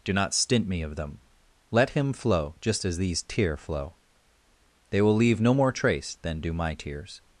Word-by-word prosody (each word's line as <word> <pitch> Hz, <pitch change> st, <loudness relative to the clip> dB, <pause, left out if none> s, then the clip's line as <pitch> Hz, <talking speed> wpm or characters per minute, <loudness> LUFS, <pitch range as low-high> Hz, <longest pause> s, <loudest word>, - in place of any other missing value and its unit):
Do 100 Hz, -, -2 dB
not 100 Hz, 0 st, +1 dB
stint 120 Hz, -4 st, +3 dB
me 90 Hz, -3 st, -3 dB
of 75 Hz, -1 st, -8 dB
them; 75 Hz, -3 st, -9 dB, 0.5 s
let 120 Hz, +4 st, +4 dB
him 140 Hz, -3 st, 0 dB
flow 85 Hz, -, -1 dB
just 110 Hz, -3 st, -1 dB
as 90 Hz, -3 st, -2 dB
these 90 Hz, -3 st, -1 dB
tear -, -, -1 dB
flow. 70 Hz, -3 st, -8 dB, 0.9 s
They 100 Hz, -, +1 dB
will 105 Hz, +1 st, +5 dB
leave 115 Hz, 0 st, +4 dB
no 120 Hz, +3 st, +5 dB
more 135 Hz, 0 st, +4 dB
trace -, -, -1 dB
than 80 Hz, -1 st, -6 dB
do 85 Hz, 0 st, -4 dB
my 80 Hz, -2 st, -3 dB
tears." 75 Hz, 0 st, -12 dB
95 Hz, 195 wpm, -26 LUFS, 80-115 Hz, 0.9 s, will